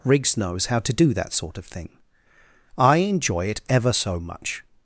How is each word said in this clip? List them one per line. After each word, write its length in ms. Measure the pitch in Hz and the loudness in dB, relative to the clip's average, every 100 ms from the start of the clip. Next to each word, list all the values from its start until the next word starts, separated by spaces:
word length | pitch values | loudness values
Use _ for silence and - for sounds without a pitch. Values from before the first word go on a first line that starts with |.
Riggs 320 | 127 139 131 | 4 2 2
knows 320 | - 95 90 - | -2 -4 -4 -2
how 120 | 120 | -2
to 140 | - | -2
do 200 | 120 165 | 2 2
that 200 | 101 - | 2 -4
sort 240 | - 78 - | -6 -8 -12
of 80 | |
thing. 240 | - 92 82 _ _ _ _ _ _ _ _ - | -14 -14 -16 _ _ _ _ _ _ _ _ 2
I 200 | 131 156 | 4 6
enjoy 480 | 196 190 - 87 | 2 0 0 -2
it 160 | 95 107 - | -2 -6 0
ever 240 | 127 120 | 2 2
so 260 | - 104 87 | -2 -4 -6
much. 440 | 85 85 - - _ _ | -8 -10 -10 -12 _ _